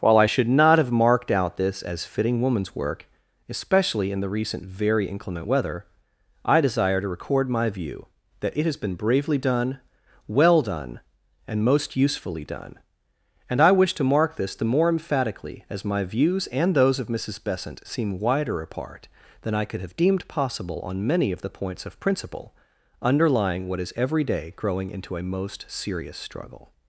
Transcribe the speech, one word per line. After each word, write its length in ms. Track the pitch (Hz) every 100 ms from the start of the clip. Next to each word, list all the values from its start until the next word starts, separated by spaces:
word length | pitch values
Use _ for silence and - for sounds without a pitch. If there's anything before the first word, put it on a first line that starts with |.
While 160 | 110 110
I 80 |
should 240 | 107 - 117
not 320 | 135 156 160
have 140 | 127
marked 360 | 120 117 120 -
out 280 | 101 90 -
this 260 | 95 98
as 220 | - 87
fitting 360 | - - 110 120
woman's 320 | 131 117 95
work, 320 | - 73 78 - _ _ _ -
especially 640 | 113 - 190 185 113 98
in 80 | 98
the 80 | 98
recent 340 | 107 107 -
very 460 | 95 92 104 110 98
inclement 380 | 101 - 85
weather, 420 | 101 135 87 78 - _ _ _ _ _
I 160 | - 151
desire 400 | 139 113 95 95
to 80 | 95
record 400 | 87 - 135 131
my 220 | 120 113
view 340 | 98 78 50 - _ _ _
that 140 | 104
it 120 | - 160
has 100 | 139
been 160 | 104
bravely 460 | 90 107 135 143 143
done, 400 | 131 123 123 131 _ _ _ _ -
well 340 | 110 170 170
done, 380 | 110 82 65 60 _ _ _ _ -
and 180 | 107
most 320 | 113 147 - 135
usefully 480 | 139 - 107 80
done, 320 | 71 65 50 - _ _ _ _ _ _ _
and 100 | 127
I 120 | 165
wish 240 | 190 185
to 80 | -
mark 320 | 131 143 156
this 200 | - 98
the 100 | -
more 240 | 113 131 165
emphatically 760 | 165 - 139 120 - 76 - _
as 160 | 98
my 200 | 101 101
views 420 | 92 107 156 190 -
and 280 | 127 180
those 240 | 151 131 135
of 100 | 113
Missus 300 | 113 - -
Besant 420 | - 92 - 67 -
seem 320 | - 107 95
wider 420 | 110 139 143 87
apart 460 | 80 - 65 - - _ - -
than 120 | 113
I 80 | 107
could 160 | 107 101
have 160 | 87
deemed 320 | - 175 190 -
possible 540 | - 135 - 87 80
on 260 | - 95 107
many 240 | 180 123
of 100 | 90
the 80 | -
points 360 | - 95 90
of 160 | - -
principle 520 | 190 196 - - - _ _ _ _ _
underlying 680 | 120 147 160 123 98 90 92
what 100 | 92
is 140 | 90
every 300 | - 131 156
day 260 | 135 90 80 -
growing 340 | 104 95 95
into 240 | 95 -
a 80 | 87
most 400 | 90 92 98 - -
serious 480 | - - 90 73 76
struggle." 560 | - - - - - _